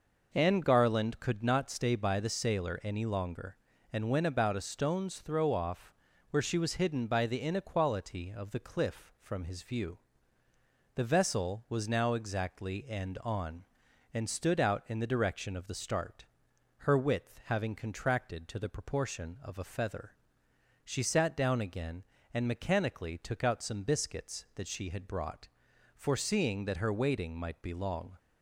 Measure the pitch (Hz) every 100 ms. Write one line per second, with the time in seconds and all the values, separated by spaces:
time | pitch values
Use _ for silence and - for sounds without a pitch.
0 | _ _ _ 131 165 196 143 123 120 110
1 | 110 - - 107 117 131 127 - 123 120
2 | 101 98 110 - 120 101 87 90 104 104
3 | 113 98 90 85 95 - _ _ _ 110
4 | 110 139 170 123 107 98 - - 143 180
5 | 190 - - 156 156 104 85 90 - _
6 | _ _ _ 147 143 175 165 - 180 143
7 | 113 117 117 123 143 185 - 170 151 104
8 | - 92 87 107 101 117 - - 120 -
9 | - _ - 98 87 90 - 123 87 -
10 | _ _ _ _ _ _ _ _ _ -
11 | 117 165 190 110 90 104 - 117 107 117
12 | 117 117 107 98 92 - 95 95 139 104
13 | 92 90 117 107 82 82 - _ _ _
14 | _ 117 113 - 165 170 117 101 - 113
15 | 113 127 101 - - 92 90 95 - 98
16 | 85 - - _ _ _ _ _ - 139
17 | 139 98 - - - 113 110 104 113 -
18 | 135 127 - 85 82 104 104 - - 139
19 | 131 - 80 101 - 95 92 - 113 -
20 | - _ _ _ _ _ _ _ - -
21 | 120 160 160 143 131 127 98 90 82 87
22 | - _ _ 120 120 120 - 196 147 -
23 | 85 85 - 120 123 113 - 104 98 147
24 | - - - - - - 95 - 95 98
25 | 95 95 78 - - _ _ _ _ _
26 | - 131 - 208 143 98 101 90 110 104
27 | 139 131 82 82 85 82 90 85 98 82
28 | 90 92 _ _